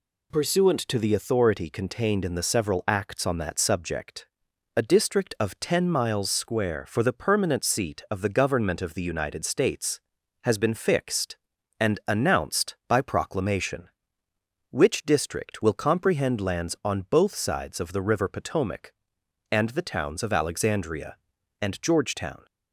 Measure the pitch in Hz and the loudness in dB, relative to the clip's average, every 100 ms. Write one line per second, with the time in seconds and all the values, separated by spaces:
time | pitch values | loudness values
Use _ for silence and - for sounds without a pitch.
0 | _ _ _ 156 139 196 190 160 - 123 | _ _ _ -2 2 4 4 4 0 0
1 | 107 104 - 127 117 101 82 - 95 - | 2 2 2 4 4 4 -4 -6 -8 -2
2 | 110 101 90 87 85 120 104 92 - 104 | 0 0 -2 -2 0 0 2 0 2 0
3 | - - 98 82 76 - - 95 82 69 | -2 -6 -4 -2 -4 -2 0 0 -2 -8
4 | - - - _ _ _ _ - 113 185 | -8 -18 -20 _ _ _ _ -4 4 2
5 | - 202 190 - 104 - - 175 180 156 | 4 -2 -4 -4 -4 -4 -2 0 2 2
6 | 117 104 98 - - 113 92 76 65 - | 2 0 0 -4 -2 -2 -2 -4 -4 0
7 | 117 - - 208 180 123 - - 85 71 | 0 0 0 2 2 0 0 -2 -4 -6
8 | - 98 101 101 135 131 101 87 90 - | -10 -4 0 2 2 2 0 -2 -4 -4
9 | 87 80 76 82 - - 123 71 - - | -4 -2 -4 -6 -6 -2 -2 -2 -8 -8
10 | _ _ _ _ 123 107 113 110 - 165 | _ _ _ _ -2 2 0 0 0 0
11 | - - - - _ _ _ _ 110 101 | 0 -6 -6 -12 _ _ _ _ 0 0
12 | - 104 147 143 76 - - - _ 120 | -2 0 2 0 0 -4 -6 -10 _ 0
13 | - 90 78 95 95 98 - - 90 _ | 2 -2 -2 -2 0 0 -2 -8 -14 _
14 | _ _ _ _ _ _ _ 127 190 - | _ _ _ _ _ _ _ 4 4 4
15 | - 147 - - - - 107 - 143 175 | 0 0 0 -8 -10 0 0 2 0 2
16 | 190 151 131 120 95 87 85 - 104 98 | 0 0 0 0 0 -2 -4 -4 -4 -4
17 | 92 151 202 - - 71 69 - 87 98 | 2 2 2 -2 -4 -4 -6 -8 -4 -2
18 | 95 107 95 - - 165 110 65 - _ | 0 2 0 -4 -4 -2 -2 -4 -14 _
19 | _ _ _ _ _ 110 113 139 - 92 | _ _ _ _ _ 0 2 -2 -4 -4
20 | 73 85 107 95 80 85 110 104 80 78 | -4 -6 0 0 0 0 0 0 -2 -8
21 | - - _ _ _ _ 101 - - 165 | -8 -16 _ _ _ _ -6 -4 0 2
22 | 120 - 82 - _ _ _ | 0 -6 -8 -10 _ _ _